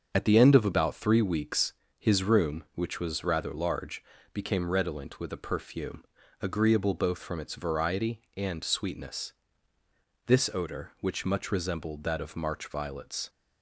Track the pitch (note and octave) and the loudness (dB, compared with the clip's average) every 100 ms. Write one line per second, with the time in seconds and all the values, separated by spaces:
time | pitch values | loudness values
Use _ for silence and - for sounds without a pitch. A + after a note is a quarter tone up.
0 | _ G2 - G#2+ C3 C3+ G#2 E2+ D#2+ - | _ 0 6 8 10 8 6 0 0 -2
1 | G#2+ A2+ G2+ E2 D2 - - _ _ _ | 2 4 4 -2 -2 -4 -4 _ _ _
2 | - G2 F#2+ A2 D#2+ D2+ - - F2 - | 2 2 4 4 2 -4 -8 -6 -4 -4
3 | E2+ D#2 F2 D#2+ D2+ D2 E2+ D#2 D#2 - | -6 -4 -2 0 -2 -4 -2 -2 -6 -14
4 | _ - _ G#2 - F#2+ F2 F#2 F2 D2 | _ -20 _ -10 -2 -2 0 0 -2 -4
5 | C#2+ - D#2+ - - F2 - - D2 - | -10 -8 -8 -8 -6 -6 -6 -8 -8 -10
6 | _ _ _ _ G2 G#2 A2 A2 G2 F2+ | _ _ _ _ -4 2 4 4 2 0
7 | F#2 F2+ - E2+ D2+ - E2+ D#2 E2 F#2+ | 0 -2 -6 -8 -6 -6 -2 0 0 0
8 | A2+ A#2 _ - G2 E2 - - G2 - | -2 -6 _ -6 -4 -4 -4 -4 -4 -6
9 | C2+ - - _ _ _ _ _ _ _ | -10 -10 -12 _ _ _ _ _ _ _
10 | _ _ - B2+ - F#2+ E2 C#2 - _ | _ _ 2 4 4 -4 -4 -8 -10 _
11 | F#2+ - F#2 F#2+ - F#2+ E2+ E2 D#2+ D2+ | -4 -2 -2 -2 -2 -4 -2 -6 -6 -6
12 | D#2+ D#2+ D2+ E2+ D#2 D#2 - D2 D2 C2+ | -4 -4 -6 -6 -4 -6 -6 -6 -6 -8
13 | C#2 - - _ _ _ | -10 -10 -10 _ _ _